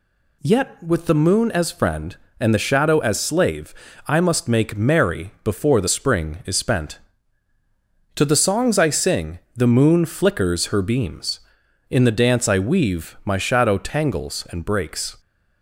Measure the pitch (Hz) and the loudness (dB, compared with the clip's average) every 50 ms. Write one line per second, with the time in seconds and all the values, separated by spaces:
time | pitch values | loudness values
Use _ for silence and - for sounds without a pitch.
0 | _ _ _ _ _ _ _ _ - 139 208 262 262 - - _ 175 160 170 165 | _ _ _ _ _ _ _ _ 0 2 2 2 2 -4 -10 _ -4 -2 -2 -2
1 | - - 160 151 151 170 190 220 233 226 - 175 170 - - - 117 90 78 78 | 2 0 2 4 4 4 4 2 2 0 0 -2 -2 -4 -2 -2 -2 -2 -2 -4
2 | 76 104 - - _ _ _ _ 120 113 110 101 - - 139 135 151 156 156 151 | -8 -10 -12 -14 _ _ _ _ 0 2 2 2 0 0 0 0 2 2 2 0
3 | - 117 98 - - - 147 175 175 101 80 76 76 - - - - - - - | 0 -2 -2 -2 -4 -4 0 0 0 0 -2 -6 -12 -16 -20 -20 -20 -20 -20 -14
4 | - - 143 160 180 175 160 - - 120 117 113 110 - 104 104 110 127 160 165 | -4 0 0 2 2 2 0 -2 -2 0 0 0 0 -2 -2 -2 0 2 4 4
5 | 127 90 80 78 82 98 - _ _ 113 - - - 147 139 107 90 87 - - | 2 2 0 -6 -10 -14 -16 _ _ -4 -4 0 2 2 2 2 2 0 -4 -2
6 | - 139 120 87 78 78 76 - - - 92 - - - 117 87 78 73 - - | 0 0 0 0 -2 -4 -8 -10 -10 -6 -6 -4 -2 -2 -2 -2 -4 -8 -14 -20
7 | _ _ _ _ _ _ _ _ _ _ _ _ _ _ _ _ _ _ _ _ | _ _ _ _ _ _ _ _ _ _ _ _ _ _ _ _ _ _ _ _
8 | _ _ _ - 151 139 156 - - 190 196 226 254 254 202 202 165 156 135 - | _ _ _ -2 0 2 2 2 2 0 0 0 0 0 2 2 2 2 0 0
9 | - 190 165 101 80 78 85 - _ _ _ 117 123 120 117 123 143 151 170 175 | 0 0 0 -2 -4 -8 -12 -16 _ _ _ 2 2 4 6 6 6 4 4 2
10 | 170 - - - 180 196 196 - 98 87 87 87 - - - 104 95 95 117 135 | 0 -2 -4 0 0 0 0 0 -2 -2 0 -2 -4 -2 -2 -2 0 0 -2 -2
11 | 117 80 - - - - - - _ _ _ _ _ _ _ _ _ _ - 131 | -4 -6 -8 -10 -10 -10 -10 -10 _ _ _ _ _ _ _ _ _ _ 2 2
12 | 127 120 110 98 120 123 123 117 - - 101 95 98 113 175 196 151 101 90 82 | 4 4 4 2 2 2 2 2 2 0 0 0 2 0 0 0 2 0 -2 -4
13 | 80 - - - - 104 98 95 - - 127 123 123 110 101 98 - - - 147 | -6 -12 -18 -10 -6 -4 -4 -2 -2 0 0 2 2 2 2 0 -2 -4 -4 -2
14 | 156 143 95 80 71 71 - - - - - 85 80 - 104 101 85 76 - - | -2 -2 -2 -4 -6 -8 -10 -12 -12 -10 -10 -8 -4 -2 -2 -4 -4 -6 -8 -10
15 | - - - - _ _ _ _ _ _ _ _ | -10 -10 -12 -16 _ _ _ _ _ _ _ _